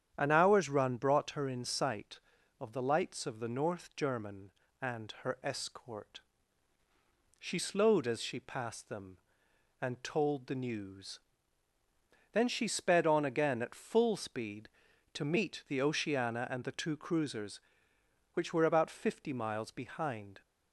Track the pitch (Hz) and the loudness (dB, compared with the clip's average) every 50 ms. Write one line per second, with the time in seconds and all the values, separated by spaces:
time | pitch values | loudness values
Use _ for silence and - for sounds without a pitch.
0 | _ _ _ - 147 143 151 160 175 196 214 202 165 139 143 143 131 127 123 117 | _ _ _ -2 2 6 6 8 8 8 8 6 4 4 2 2 2 2 0 0
1 | 143 139 143 147 - - - 156 143 135 127 123 120 - - - - 110 110 104 | 4 4 4 4 2 0 -6 -4 -4 -4 -4 -6 -6 -4 -2 0 0 0 -2 -4
2 | - _ - - _ _ _ _ _ _ _ _ 139 113 113 135 123 135 147 170 | -8 _ -20 -20 _ _ _ _ _ _ _ _ -12 -8 -4 -4 0 2 2 2
3 | 190 - - - - 147 113 107 120 117 117 131 147 170 180 170 - - _ - | 2 -2 -6 -8 -8 -8 -6 -6 -6 -4 -2 0 0 0 -2 -4 -10 -14 _ -4
4 | 151 139 127 117 104 101 101 98 98 95 _ _ _ _ _ _ 135 127 120 113 | -2 -2 -2 -4 -6 -8 -12 -14 -16 -20 _ _ _ _ _ _ -6 -6 -6 -6
5 | 110 101 - - - 127 127 - - 143 131 - - - _ - _ - 113 104 | -10 -12 -14 -6 -4 -4 -4 -2 -4 -6 -6 -4 -8 -10 _ -14 _ -10 -10 -10
6 | - _ - - _ _ _ _ _ _ _ _ _ _ _ _ _ _ _ _ | -10 _ -20 -20 _ _ _ _ _ _ _ _ _ _ _ _ _ _ _ _
7 | _ _ _ _ _ _ _ _ - - - 175 - - - 196 208 226 220 170 | _ _ _ _ _ _ _ _ -8 -4 -4 -4 -4 -2 2 4 6 6 6 6
8 | 113 120 117 107 - - - 123 _ - - 139 120 113 - - - _ 123 104 | 4 0 -2 -2 -4 -8 -8 -8 _ -6 -6 -6 -6 -6 -8 -10 -10 _ -10 -10
9 | 98 92 92 _ _ _ _ _ _ _ _ _ _ _ _ _ 135 127 123 - | -10 -12 -18 _ _ _ _ _ _ _ _ _ _ _ _ _ -4 -4 -4 -4
10 | - - - 160 147 147 147 135 123 - 139 131 127 123 117 107 101 95 95 98 | -8 -4 0 2 2 2 0 -2 -4 -6 -4 -4 -2 -4 -4 -4 -6 -10 -14 -14
11 | 95 - - - _ _ _ _ _ _ _ _ _ _ _ _ _ _ _ _ | -14 -14 -14 -16 _ _ _ _ _ _ _ _ _ _ _ _ _ _ _ _
12 | _ _ _ _ _ _ _ 202 240 240 - - 240 196 - - - - 175 175 | _ _ _ _ _ _ _ 2 2 2 0 -2 -2 -2 -2 -2 2 4 4 6
13 | 160 160 151 151 147 139 120 151 151 147 127 113 117 - - - - - - 220 | 6 6 4 4 2 0 0 2 2 2 2 0 -4 -6 -8 -18 -14 2 4 4
14 | 233 233 202 - - - _ 131 113 104 104 107 107 - _ _ _ _ _ _ | 4 4 2 -2 -6 -8 _ -6 -6 -6 -8 -10 -14 -18 _ _ _ _ _ _
15 | _ _ _ - - 143 165 - 196 - - - - _ 143 127 135 147 156 - | _ _ _ -4 -2 0 2 0 0 -2 -6 -14 -8 _ -2 0 2 2 0 0
16 | - 160 147 131 123 117 113 120 123 127 131 123 120 139 - - - 165 151 - | -2 0 0 0 0 0 -2 -4 -4 -4 -4 -4 -6 -6 -6 -4 -4 -4 -4 -4
17 | - - 170 165 151 127 120 113 104 101 - - _ _ _ _ _ _ _ _ | -4 0 0 0 0 0 -4 -8 -8 -8 -12 -16 _ _ _ _ _ _ _ _
18 | _ _ _ _ _ _ _ 180 170 - - 165 160 156 160 160 160 - - - | _ _ _ _ _ _ _ -4 -4 0 2 4 4 6 6 4 4 2 -2 -2
19 | - 220 - - - 160 131 123 110 110 107 107 110 - _ - 123 - - - | -2 -2 -2 -2 -8 -6 -4 -2 -2 -2 -2 -2 -4 -6 _ -10 -10 -10 -6 -4
20 | 165 147 120 107 101 101 98 - _ _ _ _ _ _ | -4 -4 -4 -6 -10 -14 -18 -20 _ _ _ _ _ _